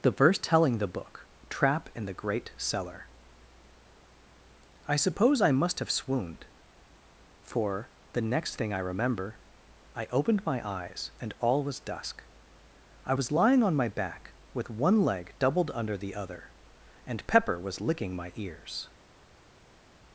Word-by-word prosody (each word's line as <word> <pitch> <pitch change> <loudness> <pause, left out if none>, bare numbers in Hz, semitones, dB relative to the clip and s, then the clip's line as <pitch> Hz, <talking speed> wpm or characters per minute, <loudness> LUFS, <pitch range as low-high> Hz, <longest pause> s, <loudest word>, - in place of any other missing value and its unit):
The 130 - +7
verse 155 +9 +6
telling 160 -8 +4
THE 105 - 0
book 90 - -11 0.2
TRAP - - +2
IN - - -6
THE - - -6
GREAT - - -4
CELLAR - - -3 1.8
I 145 - +2
suppose 210 - +4
I 160 - +7
must 155 +7 +2
have - - -1
swooned; 120 - -2 1.0
for, 105 -1 -3 0.2
the 120 - 0
next 120 +8 -1
thing 110 -4 -2
I 95 - -1
remember, 100 +3 -2 0.6
I - - -5
opened 190 - +2
my 125 - -2
eyes, 90 -3 -6
and 110 - -7
all 125 +4 +3
was 140 -2 -5
dusk. - - -8 0.8
I 130 - +1
was 135 +1 +1
lying 230 - +7
on 195 -8 +3
my 125 -5 +2
back, - - -6 0.2
with - - -4
one 155 - +4
leg 90 - -2
doubled 150 +6 +3
under 110 -3 -2
the 100 0 -8
other, 95 -3 -9 0.5
and - - -7
Pepper 85 - +5
was 95 +1 -6
licking 160 - -2
my 90 0 -8
ears. 95 -8 -8
125 Hz, 145 wpm, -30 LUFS, 100-150 Hz, 1.8 s, The